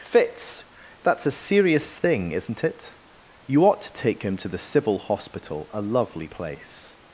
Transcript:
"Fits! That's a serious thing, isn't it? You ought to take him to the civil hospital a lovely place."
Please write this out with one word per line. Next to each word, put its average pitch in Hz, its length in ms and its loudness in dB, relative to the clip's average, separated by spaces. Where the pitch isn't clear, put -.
"Fits! - 640 2
That's - 220 2
a 147 60 4
serious 180 680 4
thing, 107 320 0
isn't 95 320 -4
it? - 340 -6
You 143 200 4
ought - 160 4
to - 120 -8
take - 300 0
him 95 160 -4
to 98 120 -8
the 90 100 -6
civil 107 400 2
hospital - 720 -6
a 107 100 -6
lovely 104 480 -2
place." - 720 -8